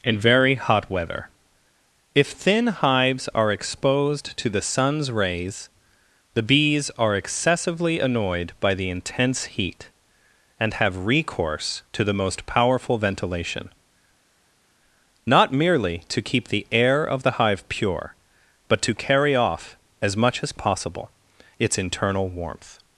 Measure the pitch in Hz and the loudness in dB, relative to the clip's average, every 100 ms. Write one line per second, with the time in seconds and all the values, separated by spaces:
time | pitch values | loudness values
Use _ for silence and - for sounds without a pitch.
0 | 131 110 117 127 131 131 - 107 - 95 | 0 2 4 6 4 2 2 2 2 -4
1 | 85 - - _ _ _ _ _ _ _ | -4 -8 -10 _ _ _ _ _ _ _
2 | _ 143 139 - - 214 240 180 143 131 | _ 2 2 0 2 2 0 0 2 4
3 | 127 131 - - 107 101 - - 139 139 | 2 0 -2 0 0 0 -6 -2 0 2
4 | 143 147 - - 120 98 - - 135 151 | 0 -2 -8 -6 -2 -2 -2 0 0 0
5 | 139 110 95 87 90 - - _ _ _ | -2 -2 -2 -2 -6 -8 -16 _ _ _
6 | _ _ _ 120 110 143 151 147 139 - | _ _ _ -4 4 4 4 0 -4 -2
7 | 113 101 - - 165 170 - 170 170 165 | 0 0 -2 -2 0 0 -2 -2 -2 0
8 | 131 120 98 87 87 - 101 95 92 90 | 0 0 0 -2 -4 -2 0 0 -2 -4
9 | - - 127 127 - - 90 - - _ | -6 0 0 0 -6 -4 -4 -6 -20 _
10 | _ _ _ _ _ _ 110 - 107 92 | _ _ _ _ _ _ -4 2 0 0
11 | 95 143 156 - 80 76 - - _ - | 0 0 0 -4 -4 -4 -6 -8 _ -2
12 | 101 98 95 - - 123 123 127 - 120 | 0 0 -2 -4 -2 2 2 2 0 0
13 | 104 95 92 87 85 - - _ _ _ | 0 -2 -4 -4 -6 -8 -12 _ _ _
14 | _ _ _ _ _ _ _ _ _ _ | _ _ _ _ _ _ _ _ _ _
15 | _ _ - 104 107 131 170 160 95 82 | _ _ 2 4 4 2 2 2 0 -4
16 | - - - 123 - 104 - 117 123 139 | -4 -6 -2 -2 0 -4 0 2 2 2
17 | - 131 131 - 110 98 - - 104 82 | 0 -2 -2 2 0 0 -4 -4 -2 -2
18 | 76 - _ _ _ _ _ 110 - 110 | -8 -16 _ _ _ _ _ 0 0 -4
19 | - 139 147 131 110 82 - - _ _ | 2 2 4 2 0 -2 -10 -20 _ _
20 | 104 98 120 - - - 107 90 - 90 | -4 2 0 0 -8 -4 -2 -2 -4 -10
21 | - _ _ _ - _ 113 - 92 - | -14 _ _ _ -20 _ -2 0 -4 -2
22 | 98 98 95 87 85 - - - _ | -2 0 -4 -6 -8 -10 -16 -20 _